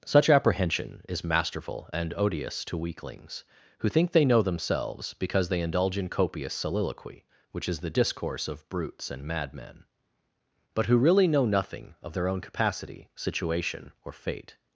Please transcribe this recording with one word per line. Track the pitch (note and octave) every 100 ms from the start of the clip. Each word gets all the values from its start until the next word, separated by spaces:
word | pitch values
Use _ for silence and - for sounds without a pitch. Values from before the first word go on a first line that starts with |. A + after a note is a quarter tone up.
Such | - D3 D#3
apprehension | C#3+ A#2+ - F2+ - G#1+ G1+ -
is | F2+
masterful | E2+ D#2+ D#2+ D#2+ - A1 -
and | E2+ E2 -
odious | G#2 D#2+ B1 -
to | - E2+
weaklings, | E2+ E2 C#2 G1+ - - _ _ _ _
who | G#2+
think | D#3+ F3
they | E3
know | C#3 A#2
themselves | F#2+ E2+ - D2+ A1 A1 -
because | - F2+ G2 F2+
they | F2+
indulge | E2+ F2 F#2+ G2
in | F#2
copious | - F#2 D#2+ C2+
soliloquy | - D#2+ F#2+ E2+ - - - _ _ _
(which | F2+ -
is | D#2+
the | E2
discourse | G2 A#2 - D#2+ C2+ -
of | D2 _
brutes | F#2 D#2+ - -
and | C2+
madmen), | D2 E2 D2 C#2+ A1 - _ _ _ _ _ _ _ _ _
but | - G2+
who | A#2+
really | C#3 G3 F3+
know | D3
nothing | A#2+ G2 F#2 - A1 -
of | D#2+
their | F2 F2+
own | F#2+
capacity, | - - A2+ - - F#2+ G2+
situation, | - - - E2 E2+ - - E2 _
or | -
fate. | - - G#1+ - _ _